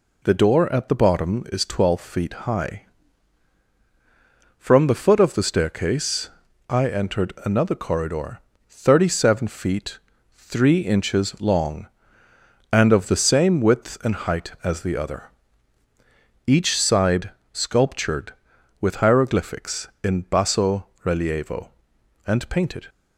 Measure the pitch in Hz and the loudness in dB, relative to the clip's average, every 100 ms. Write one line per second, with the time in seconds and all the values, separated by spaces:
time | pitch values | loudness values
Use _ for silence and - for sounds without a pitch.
0 | _ _ - 95 104 143 175 131 - 127 | _ _ -2 2 4 4 2 -2 -2 2
1 | 104 85 82 113 - 95 - - 92 87 | 2 2 -2 -4 -6 -8 -6 0 2 0
2 | - 92 85 - - 107 73 101 _ _ | -4 -6 -6 -6 -6 -4 -6 -10 _ _
3 | _ _ _ _ _ _ _ _ _ _ | _ _ _ _ _ _ _ _ _ _
4 | _ _ _ _ _ _ - 131 151 117 | _ _ _ _ _ _ 4 4 4 2
5 | - 208 185 - - - 80 - 87 135 | 4 4 4 2 -2 -2 -2 -2 -2 -2
6 | - - - _ _ _ - 127 131 101 | -4 -8 -8 _ _ _ -4 -2 0 -2
7 | 95 - 92 - 104 104 180 - - 82 | -4 -2 -4 -4 -2 -2 -2 -6 -4 -4
8 | 80 78 71 123 _ _ _ - - 147 | -2 -6 -8 -14 _ _ _ -2 4 6
9 | 185 - 117 107 107 - 95 98 - - | 4 2 2 2 -2 -4 -4 -4 -6 -18
10 | _ _ _ _ _ 117 131 175 104 101 | _ _ _ _ _ 2 4 2 2 0
11 | - 98 98 - 104 90 76 78 95 _ | 2 -2 -2 -4 0 0 -2 -8 -16 _
12 | _ _ _ _ _ _ _ 110 110 107 | _ _ _ _ _ _ _ 2 6 4
13 | - 90 - 131 180 170 110 123 - - | 2 0 2 2 2 2 2 2 -2 -6
14 | 117 101 - 85 - - 90 85 90 80 | -4 -4 -4 -4 -6 -8 -6 -4 -6 -6
15 | 71 67 - _ _ _ _ _ _ _ | -6 -10 -14 _ _ _ _ _ _ _
16 | _ _ _ _ - 147 175 - - 107 | _ _ _ _ 0 2 2 -4 0 2
17 | 92 90 - _ _ - - 120 139 - | 2 0 -4 _ _ -10 -2 0 0 -2
18 | - 76 - - _ _ _ _ 98 - | -6 -6 -10 -20 _ _ _ _ -4 0
19 | 110 127 131 104 - - - - - _ | 2 2 2 -2 -4 -14 -12 -12 -12 _
20 | 101 92 87 92 101 - 98 98 - _ | -4 -4 0 -2 0 -2 -2 -2 -8 _
21 | 92 85 82 78 73 - - _ _ _ | -4 -2 -2 -4 -6 -10 -12 _ _ _
22 | _ _ - 113 - 180 175 - - _ | _ _ -4 -4 -2 -4 -4 -8 -16 _
23 | _ | _